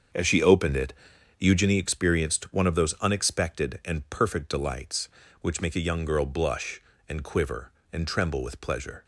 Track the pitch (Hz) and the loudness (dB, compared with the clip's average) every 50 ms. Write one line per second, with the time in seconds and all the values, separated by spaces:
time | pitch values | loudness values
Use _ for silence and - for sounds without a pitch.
0 | _ _ _ 87 90 - - 82 76 90 95 90 - 78 67 67 65 - - - | _ _ _ -2 0 2 4 6 8 8 8 8 6 0 0 0 -2 -4 -8 -18
1 | - - - _ _ _ _ _ - 92 95 87 101 98 101 98 90 - - - | -20 -20 -20 _ _ _ _ _ 4 4 4 6 4 2 2 2 0 -2 -4 0
2 | 90 87 85 82 80 78 - - - - - 98 92 90 80 87 82 78 - - | 2 2 4 4 2 0 -2 -6 -6 -4 0 2 2 2 4 2 0 0 0 -2
3 | 110 98 101 98 - - - - 87 80 _ - 76 67 - 95 - - 85 78 | 0 0 0 0 -2 -4 -2 -2 -4 -4 _ -4 -4 -4 -4 -10 -8 -6 -6 -6
4 | 71 _ - - 120 98 - 85 71 - - 69 71 71 64 64 69 - - - | -6 _ 0 0 0 0 0 -6 -4 -4 -4 -2 -2 -4 -4 -6 -10 -8 -8 -8
5 | - - _ - - - - _ - 92 82 - 95 92 - 92 82 85 82 82 | -8 -8 _ -20 -20 -20 -20 _ -6 -4 -4 -2 -4 -4 -2 -2 -2 -2 -2 -2
6 | 80 76 76 76 71 67 65 82 82 71 60 - - - - - _ _ _ _ | -2 0 0 0 0 -2 -2 -2 0 0 -2 -4 -6 -10 -12 -14 _ _ _ _
7 | _ - 78 78 69 - - 90 78 71 58 58 - - _ _ _ _ - 80 | _ -10 -8 -8 -8 -2 0 0 0 0 -4 -10 -10 -16 _ _ _ _ -6 -6
8 | 82 76 - - 92 82 71 67 64 60 - - - - 65 62 - - - - | -6 -2 -2 -2 0 0 -2 -2 -4 -6 -8 -10 -6 -6 -6 -6 -6 -12 -14 -14
9 | _ | _